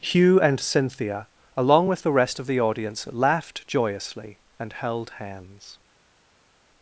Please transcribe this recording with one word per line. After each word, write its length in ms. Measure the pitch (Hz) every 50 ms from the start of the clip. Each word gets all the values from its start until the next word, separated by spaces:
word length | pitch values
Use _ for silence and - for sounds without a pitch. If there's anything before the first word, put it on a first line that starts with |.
| -
Hugh 380 | - - 180 180 180 185 185
and 180 | - 147 139 123
Cynthia, 680 | - - - 151 135 127 - - 120 104 101 101 113 _ _ _ _ _ _ -
along 320 | 127 135 143 160 180 190
with 140 | 185 -
the 100 | - 165
rest 260 | 143 131 123 123 - -
of 80 | 131
the 140 | 127 135 127
audience, 460 | 117 110 107 113 110 107 104 - - -
laughed 580 | 120 117 123 139 160 165 - - _ - -
joyously 720 | - - 139 117 107 101 98 - - - 113 110 107 101 _ _ _ _ _
and 120 | 117 110
held 420 | - - - 120 117 117 113 - -
hands. 640 | - 110 98 98 95 92 92 98 95 - - - _ _ _ _ _ _ _ _ _ _ _ _ _ _ _ _ _ _ _ _ _